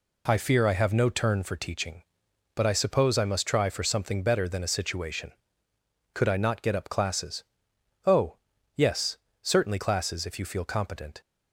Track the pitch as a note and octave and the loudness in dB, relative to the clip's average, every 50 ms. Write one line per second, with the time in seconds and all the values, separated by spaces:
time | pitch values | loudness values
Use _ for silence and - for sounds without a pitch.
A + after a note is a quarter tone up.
0 | _ _ _ _ _ - A2+ G2+ - - C3 B2 A2+ G#2 F#2+ F2+ A2 G2 G#2 A2+ | _ _ _ _ _ 2 2 2 2 2 4 4 4 4 4 2 2 2 4 2
1 | B2 B2 - - - A2+ G#2 G2 F#2 - F2+ D#2 - - E2+ - - E2+ E2 E2+ | 2 2 0 0 0 2 0 0 -2 -4 -6 -8 -6 -8 -6 -6 -8 -8 -8 -16
2 | _ _ _ _ _ _ _ _ _ _ _ - G#2+ A2 G2+ - - G#2+ - C3+ | _ _ _ _ _ _ _ _ _ _ _ 0 0 2 2 0 -2 0 2 2
3 | C3+ C3 A#2 A#2+ G#2 G2 G2 F#2 - - - A2 G#2 F#2+ - - F#2 - - G#2+ | 2 4 2 2 0 0 0 -2 -2 0 0 0 0 0 -2 -2 -4 -2 -2 -2
4 | F#2 - G2+ G2 F#2 A#2 A#2+ G#2+ F#2 F2+ F#2 F#2 F2+ - - - F#2 - - F2+ | -2 -2 -4 -2 0 0 0 0 0 -2 -4 -4 -4 -2 -4 -2 -4 -4 -4 -6
5 | E2+ D#2+ - - - D#2 _ _ _ _ _ _ _ _ _ _ _ _ _ _ | -6 -6 -8 -8 -10 -12 _ _ _ _ _ _ _ _ _ _ _ _ _ _
6 | _ _ _ - B2 G#2+ F#2+ F#2+ G#2 A2+ A#2 - - A2+ G2+ F#2+ - - - - | _ _ _ 0 2 2 2 2 2 0 -2 0 0 0 0 0 -4 -2 0 0
7 | G2+ F#2+ F#2 - - D#2 - - _ _ _ _ _ _ _ _ _ _ _ _ | 0 0 -2 -4 -6 -6 -12 -12 _ _ _ _ _ _ _ _ _ _ _ _
8 | _ F#3+ F#3+ D#3 G2+ D#2 - _ _ _ _ _ _ _ _ - D3 A2+ - - | _ 4 6 6 4 0 -6 _ _ _ _ _ _ _ _ 2 2 2 2 0
9 | - - - _ _ _ _ _ _ - - F#3+ - G2+ G#2 G2 - - G#2 F#2 | -4 -4 -6 _ _ _ _ _ _ 2 2 2 4 2 -2 -2 0 0 0 0
10 | - - E2+ E2 E2 F2+ - - F#2+ - - F#2+ E2+ - - A2 G2+ - F2+ - | 0 -4 -6 -6 -8 -8 -6 -6 -8 -4 -4 -4 -4 -2 -2 -4 -2 -4 -6 -12
11 | D2+ D2+ - - _ _ _ _ _ _ | -12 -14 -14 -18 _ _ _ _ _ _